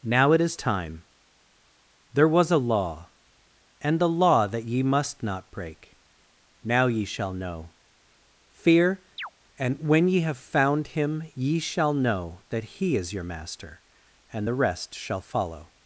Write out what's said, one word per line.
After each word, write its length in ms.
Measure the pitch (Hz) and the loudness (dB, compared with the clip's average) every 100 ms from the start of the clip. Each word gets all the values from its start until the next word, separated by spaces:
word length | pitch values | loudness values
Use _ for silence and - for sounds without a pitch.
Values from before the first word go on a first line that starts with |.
Now 280 | 113 123 139 | 2 4 6
it 100 | 160 | 6
is 140 | 165 | 2
time 480 | - 131 98 82 80 _ _ _ _ _ _ _ _ _ _ _ | -2 -2 -2 -4 -12 _ _ _ _ _ _ _ _ _ _ _
there 140 | 127 156 | 2 4
was 240 | 165 165 | 4 4
a 60 | 165 | 2
Law, 520 | 120 110 90 78 87 _ _ _ _ _ _ _ | 2 0 -2 -8 -16 _ _ _ _ _ _ _
and 220 | 147 160 | -2 0
a 60 | 170 | 0
Law 400 | 165 180 131 101 | 2 4 4 2
that 180 | 113 | -4
ye 180 | 113 123 | -2 -2
must 400 | 131 139 143 - | 0 0 -2 -6
not 280 | 110 95 - | -6 -6 -10
break. 460 | - 85 80 - _ _ _ _ _ _ _ | -12 -12 -14 -20 _ _ _ _ _ _ _
Now 240 | 110 123 127 | -2 2 2
ye 180 | 113 | 0
shall 280 | 98 - 98 | -4 -4 -6
know 380 | 92 92 82 82 _ _ _ _ _ _ _ _ | -6 -8 -8 -12 _ _ _ _ _ _ _ _
Fear, 500 | - 170 165 175 190 _ - - _ _ - | -2 4 4 4 -2 _ -16 -16 _ _ -6
and 220 | 127 139 | -4 -2
when 300 | 156 156 180 | 2 4 4
ye 120 | 185 | 2
have 160 | 160 139 | 0 -6
found 520 | - 147 139 147 147 | -2 2 2 2 -2
him 360 | 156 147 156 160 | -4 -2 -4 -8
ye 240 | - 131 165 | -6 -2 -2
shall 340 | 156 - 151 | -2 -2 0
know 480 | 147 127 98 85 87 _ | 2 0 0 -4 -12 _
that 160 | 113 | -8
he 320 | 113 - 190 120 | -8 -4 0 0
is 160 | 90 | -2
your 100 | 98 | -8
master, 600 | 87 82 78 - 76 78 _ _ _ _ _ | -8 -10 -12 -14 -16 -20 _ _ _ _ _
and 160 | 110 104 | -6 -4
the 80 | |
rest 400 | 127 117 85 - | 0 0 0 -10
shall 260 | - - 95 | -12 -6 -8
follow. 520 | - 120 90 78 80 _ | -4 -4 -4 -8 -18 _